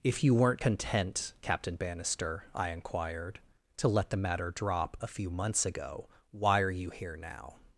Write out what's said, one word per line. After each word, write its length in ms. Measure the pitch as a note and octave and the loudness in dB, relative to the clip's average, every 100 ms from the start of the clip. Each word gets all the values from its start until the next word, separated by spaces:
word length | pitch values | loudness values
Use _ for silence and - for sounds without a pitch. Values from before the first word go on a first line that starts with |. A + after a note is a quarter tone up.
"If 200 | C3 - | 0 4
you 100 | C#3+ | 6
weren't 280 | A#2+ B2 B2 | 8 6 4
content, 720 | B2+ G#2 - G#2+ F#2 - - - | 2 0 0 0 0 -4 -8 -8
Captain 360 | - E2+ - F2 | -2 -2 -2 -4
Bannister," 680 | F2+ E2+ F2 - E2+ D#2+ - | -4 -4 -6 -4 -4 -6 -8
I 160 | - F2+ | -4 -4
inquired, 720 | E2+ - F2 E2 E2 F2 - - _ _ - | -4 -6 -4 -4 -6 -8 -12 -20 _ _ 0
"to 100 | C3 | 2
let 220 | G#2 G2 | 4 2
the 60 | G2+ | 0
matter 340 | F#2+ F2 F2 | 0 0 -2
drop 460 | - G#2 F2 D#2+ - | -2 -2 0 -2 -4
a 60 | A2+ | -8
few 220 | - F#2+ | -6 -4
months 380 | F2+ G#2 G#2+ G2 | -2 0 0 0
ago, 420 | E2 C#2 D2 - _ _ | -2 -8 -10 -14 _ _
why 300 | G#2 G2+ G2+ | 0 4 4
are 100 | F#2+ | 4
you 200 | F#2 F2+ | 0 -6
here 260 | - F2+ D#2 | -8 -10 -10
now?" 420 | E2 - C2 - - | -12 -12 -14 -18 -20